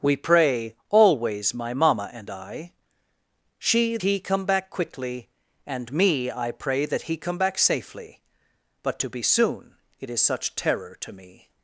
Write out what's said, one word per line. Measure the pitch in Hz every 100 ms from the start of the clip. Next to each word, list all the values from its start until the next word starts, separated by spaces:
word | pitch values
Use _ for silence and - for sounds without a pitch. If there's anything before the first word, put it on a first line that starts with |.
"We | 143
pray, | 139 - 170 156 123 113 - _
always, | 214 208 131 113 104 101
my | 120 120
mamma | 123 156 110 101
and | 120 104
I. | 95 95 120 175 _ _ _ _ _ _ _ _ _
She | - 233 233 226
he | 190 196
come | 190 196
back | 190 190 190
quickly, | - 170 - 127 123 117 _ _ _ -
and | 131 117
me | 147 196 143 123
I | 117 120
pray | 117 143 131 147
that | 131
he | - 160
come | 180 175
back | 190 185
safely | - 143 - - 82 - _ _ _ _ _ _
but | 135 -
to | 131
be | 123
soon | - - 220 113 - _ _ _
it | 123
is | 120
such | - 131 -
terror | - 165 117 92 92
to | -
me." | 98 92 92 _ _